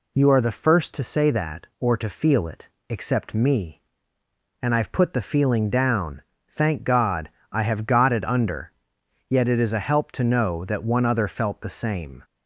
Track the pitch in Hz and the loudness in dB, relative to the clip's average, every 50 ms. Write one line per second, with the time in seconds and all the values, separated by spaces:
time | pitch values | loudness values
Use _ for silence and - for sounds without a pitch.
0 | _ _ _ 135 139 139 135 131 113 117 - - - 156 160 175 - - - - | _ _ _ 2 4 6 6 4 2 0 -4 0 2 4 4 4 2 -2 -6 -6
1 | 123 - - 151 151 151 123 104 85 78 76 82 - _ _ _ 127 120 120 - | -4 -2 0 2 2 2 2 0 -4 -4 -8 -12 -14 _ _ _ 0 0 0 0
2 | - 104 - - - 156 143 110 85 82 73 _ - _ _ _ _ _ 117 - | -2 -8 -6 0 2 2 2 2 0 -2 -10 _ -20 _ _ _ _ _ -6 -4
3 | - - 135 110 - - - 110 117 139 143 113 90 78 73 _ _ _ _ _ | -2 0 0 -2 -2 -2 -2 0 2 2 2 0 -2 -6 -12 _ _ _ _ _
4 | _ _ _ _ _ _ _ _ _ _ _ _ - 120 120 117 110 - - - | _ _ _ _ _ _ _ _ _ _ _ _ -2 0 0 0 0 -2 0 0
5 | 185 175 - 127 - - - 143 143 135 123 113 107 104 104 127 131 131 120 104 | 0 2 0 -4 -4 0 0 2 2 2 2 2 0 0 0 0 2 2 0 0
6 | 87 78 71 71 _ _ _ _ _ _ - - 151 156 156 104 110 131 123 123 | -2 -4 -8 -12 _ _ _ _ _ _ -4 -2 0 0 0 -2 -2 0 2 2
7 | 117 101 92 82 80 - _ _ _ _ - 110 107 110 113 104 110 - 127 120 | 2 0 -2 -4 -6 -10 _ _ _ _ -4 -2 0 0 -2 -2 0 2 2 4
8 | 127 131 123 110 87 80 123 123 117 92 82 67 - - _ _ _ _ _ _ | 4 4 2 0 0 0 0 0 0 0 -2 -6 -10 -14 _ _ _ _ _ _
9 | _ _ _ _ _ _ 131 127 123 120 123 117 120 104 113 107 - - 147 151 | _ _ _ _ _ _ 0 2 2 2 2 2 2 0 0 -4 -2 0 0 0
10 | 151 - - - 123 117 123 123 113 92 85 82 90 101 107 92 90 113 117 120 | 0 -2 -4 -2 0 2 2 2 2 0 -2 -4 -4 -4 -6 -4 -2 -2 0 0
11 | 123 120 120 113 107 98 - - 117 104 98 _ - 98 - - - 113 101 90 | 0 0 0 0 0 -2 -2 -4 -4 -4 -4 _ -8 -6 -4 -4 -2 -4 -4 -4
12 | 80 69 65 64 - _ _ _ _ | -6 -10 -14 -18 -20 _ _ _ _